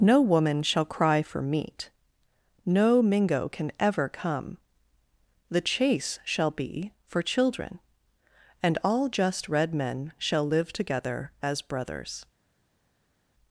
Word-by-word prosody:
No 235 +7 +8
woman 155 - +4
shall 155 0 +2
cry 155 -1 +3
for 155 - -6
meat: 145 +2 -4 0.7
no 220 +7 +5
Mingo 200 - +2
can 150 -4 -6
ever 190 -10 +1
come - - -6 0.9
The 175 0 +1
chase 255 +9 +1
shall 160 -3 +1
be 150 +6 -7
for 175 - -2
children; 255 +8 -1 0.8
and 165 -3 +2
all 240 +8 +2
just 190 -7 -1
red 155 +1 +1
men 135 +2 -4
shall 155 -3 0
live 160 +2 0
together 130 - -4
as 145 0 -2
brothers." 120 - -8
160 Hz, 120 wpm, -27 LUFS, 145-200 Hz, 0.9 s, No